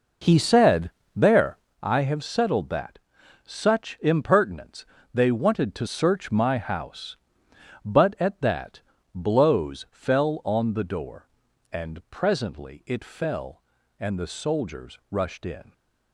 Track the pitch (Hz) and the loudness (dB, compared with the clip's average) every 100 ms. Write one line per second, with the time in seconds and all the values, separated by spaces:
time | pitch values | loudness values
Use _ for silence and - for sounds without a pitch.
0 | _ _ - 165 - 233 208 85 85 _ | _ _ 4 4 6 6 6 4 -2 _
1 | _ - 165 220 69 - _ _ - 123 | _ 2 4 4 2 -6 _ _ -2 0
2 | 139 151 - - 233 120 73 80 - _ | 0 -4 -4 -2 0 -2 -2 -8 -8 _
3 | _ _ _ _ _ - 208 220 - - | _ _ _ _ _ -2 0 0 -4 -4
4 | 151 160 - 196 139 82 - - - _ | 0 0 2 2 2 -8 -14 -20 -20 _
5 | _ 120 123 113 175 220 117 - 117 - | _ 2 2 2 0 0 -2 -4 -8 0
6 | 165 190 - 107 120 127 101 90 71 - | 0 0 0 0 2 -2 -4 -8 -8 -14
7 | - - _ _ _ _ - - 104 107 | -18 -20 _ _ _ _ -20 -16 2 4
8 | 190 - 185 - 120 78 - - _ _ | 4 2 -4 0 -2 -2 -8 -18 _ _
9 | _ 90 90 113 156 113 73 69 - _ | _ -6 2 4 6 4 -2 -8 -18 _
10 | - 135 151 156 - 110 117 107 90 90 | 0 2 2 -4 -2 0 0 -2 -4 -6
11 | 67 55 _ _ _ _ _ 85 82 80 | -8 -14 _ _ _ _ _ -10 -8 -12
12 | _ - 190 180 104 69 69 73 - 123 | _ -4 -2 -2 -4 -8 -16 -16 -8 -8
13 | - - 160 98 67 - _ _ _ _ | -8 -8 -6 -6 -8 -16 _ _ _ _
14 | 101 95 87 - 147 156 101 69 64 - | -6 -6 -6 -6 -4 -4 -6 -10 -16 -20
15 | _ 98 90 - 92 73 - _ _ _ | _ -4 -4 -6 -12 -12 -18 _ _ _
16 | _ | _